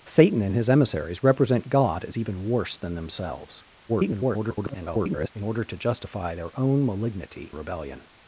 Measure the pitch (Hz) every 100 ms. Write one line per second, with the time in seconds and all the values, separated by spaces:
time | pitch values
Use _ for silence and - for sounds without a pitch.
0 | - - - 120 98 98 113 139 131 82
1 | 78 90 135 131 120 120 123 139 120 82
2 | - 113 113 95 101 120 90 - 87 85
3 | 82 - 85 67 - - - - - 113
4 | 98 107 131 104 110 107 98 92 82 85
5 | 90 - - 104 101 110 110 92 120 123
6 | - 101 87 85 85 - 131 139 135 98
7 | 117 98 - - - 73 71 87 71 65
8 | - -